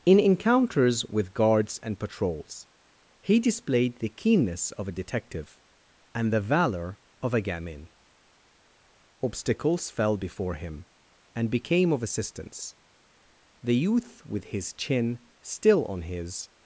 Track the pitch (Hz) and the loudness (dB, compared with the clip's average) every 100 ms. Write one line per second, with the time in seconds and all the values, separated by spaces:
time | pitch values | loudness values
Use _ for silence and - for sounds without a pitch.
0 | - 196 196 180 220 247 247 147 123 117 | 8 8 8 4 4 4 4 4 4 2
1 | - 107 92 - 110 110 107 - 117 101 | -2 -2 -2 2 4 4 2 -6 -8 -6
2 | 104 - 95 78 - - - _ _ _ | -8 -2 -2 -2 -10 -18 -18 _ _ _
3 | _ _ - 226 233 202 - 123 123 - | _ _ 2 2 4 -2 0 2 2 -2
4 | 110 - 220 220 104 85 - - 98 90 | -8 -2 4 4 4 -2 -6 -6 -8 -6
5 | 90 120 - 80 76 _ _ _ _ _ | -4 -6 -6 -10 -10 _ _ _ _ _
6 | _ 117 113 107 101 156 165 90 85 104 | _ -2 0 0 2 0 2 -2 -8 -12
7 | _ _ 127 117 98 85 85 76 80 _ | _ _ -2 0 -2 -6 -8 -12 -16 _
8 | _ _ _ _ _ _ _ _ _ _ | _ _ _ _ _ _ _ _ _ _
9 | _ _ 127 - - 113 151 170 - - | _ _ -8 -4 -4 0 0 -2 -6 -2
10 | 107 104 95 - 92 78 82 76 - _ | 0 0 -4 -6 -6 -6 -8 -10 -16 _
11 | _ _ _ 117 113 120 - 175 180 143 | _ _ _ -6 -2 -2 0 2 2 0
12 | 113 - - - 82 - - _ _ _ | -2 -4 -6 -10 -14 -14 -16 _ _ _
13 | _ _ _ _ _ _ 120 120 175 233 | _ _ _ _ _ _ 0 0 2 0
14 | - - - 104 - 101 - - - 131 | -2 -20 -8 -8 -6 -6 -6 -10 -2 0
15 | 117 120 _ _ - - 214 196 - 92 | 0 -4 _ _ -16 2 4 4 0 -6
16 | 82 87 87 - - _ | -6 -8 -8 -10 -14 _